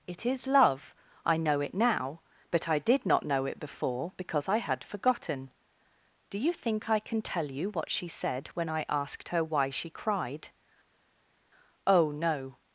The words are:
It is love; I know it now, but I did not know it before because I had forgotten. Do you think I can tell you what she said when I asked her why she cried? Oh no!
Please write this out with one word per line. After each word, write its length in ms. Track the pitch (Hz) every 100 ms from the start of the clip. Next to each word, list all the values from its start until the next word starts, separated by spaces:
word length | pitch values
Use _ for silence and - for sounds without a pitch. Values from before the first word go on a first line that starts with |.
| -
It 180 | 175
is 220 | 240 262 262
love; 480 | 277 190 135 - - _ -
I 120 | - 165
know 240 | 160 143
it 120 | 143
now, 480 | 185 240 175 131 165 _ _ _
but 180 | 165 -
I 120 | 151
did 260 | 214 269
not 200 | 185 143
know 200 | 151 139
it 140 | 135 -
before 540 | 143 - 135 123 165 -
because 320 | 180 - 190
I 80 | 220
had 260 | 196 131
forgotten. 680 | - 202 247 247 - 135 135 _ _ _ _ _ _ _ _
Do 100 | 202
you 140 | 277
think 360 | 349 233 214 -
I 100 | 214
can 220 | - 220
tell 300 | - 180 151
you 180 | 135 190
what 220 | 190 -
she 160 | - 175
said 400 | - 170 131 151
when 200 | - 165
I 160 | 160 -
asked 400 | 147 143 - -
her 140 | 175
why 260 | 160 151 135
she 200 | 135 165
cried? 600 | - - 202 127 151 - _ _ _ _ _ _ _ _ _ _ _ _ _
Oh 260 | - 190 156
no! 440 | 147 165 147 135 131 _